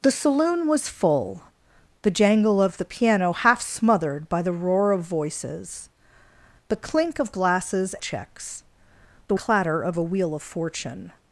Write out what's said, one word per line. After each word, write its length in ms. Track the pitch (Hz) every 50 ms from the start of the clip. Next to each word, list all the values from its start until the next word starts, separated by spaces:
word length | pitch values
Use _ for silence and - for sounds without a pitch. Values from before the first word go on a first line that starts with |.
| -
The 60 | 269
saloon 580 | - - - 302 269 285 320 339 349 349 339
was 220 | 302 302 294 - -
full, 540 | - - - 170 147 135 - - 190 170 - - _ _ _ _ _ _ _ _ _ _
the 80 | - 208
jangle 500 | 170 - 208 202 214 220 208 220 208 196
of 180 | 196 190 -
the 80 | - 180
piano 480 | _ - - 247 226 214 196 180 175 175
half 280 | - - 226 240 233
smothered 640 | - - - - 226 220 220 175 160 147 139 147 156
by 140 | - 175 170
the 100 | 170 185
roar 420 | 175 170 175 180 185 190 202 202 202
of 80 | 185
voices, 920 | 170 175 185 156 151 151 - - - 127 147 165 185 - - - - - _ _ _ _ _ - _ _ _ _ - _ _ _ _ _
the 60 | 220
clink 440 | - - - - 311 330 339 - -
of 120 | 277 208
glasses 640 | - 185 185 180 180 185 - - - 190 190 180 -
checks, 680 | - - - 160 104 - _ _ - - - - - _ _ _ _ _ _ _ _ - _ _ - _ -
the 60 | 202
clatter 440 | 185 - - 220 202 180 165 156 160
of 160 | - 180 170
a 60 | 170
wheel 320 | 165 165 185 190 185 160 151
of 80 | 151
fortune. 680 | - - - 175 165 160 - - - 123 127 - - 175 - _ _ _